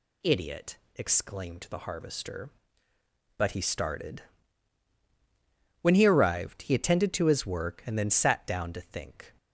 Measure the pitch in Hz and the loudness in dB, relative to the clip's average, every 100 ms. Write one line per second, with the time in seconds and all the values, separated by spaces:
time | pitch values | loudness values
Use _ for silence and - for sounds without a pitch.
0 | _ _ 185 117 76 71 - - _ - | _ _ 0 0 0 -10 -12 -18 _ -12
1 | 110 - - 98 90 85 - - - 82 | -2 -2 -2 -10 -10 -12 -12 -10 -8 -10
2 | 87 - - - 123 _ _ _ _ _ | -10 -12 -10 -10 -12 _ _ _ _ _
3 | _ _ _ - 104 98 - - 80 76 | _ _ _ -2 -2 -2 -4 -4 -4 -4
4 | - - - _ _ _ _ _ _ _ | -10 -14 -18 _ _ _ _ _ _ _
5 | _ _ _ _ _ _ _ _ 170 185 | _ _ _ _ _ _ _ _ 4 6
6 | 214 165 92 87 87 - - 131 - 175 | 8 8 4 2 -8 -12 -2 0 2 2
7 | 196 - 165 143 104 87 85 - - 110 | 2 2 2 2 0 -4 -4 -6 -6 -2
8 | 104 - 143 120 - 90 87 85 - - | 0 2 2 0 -2 -4 -4 -10 -10 -12
9 | 73 - - _ _ | -12 -20 -20 _ _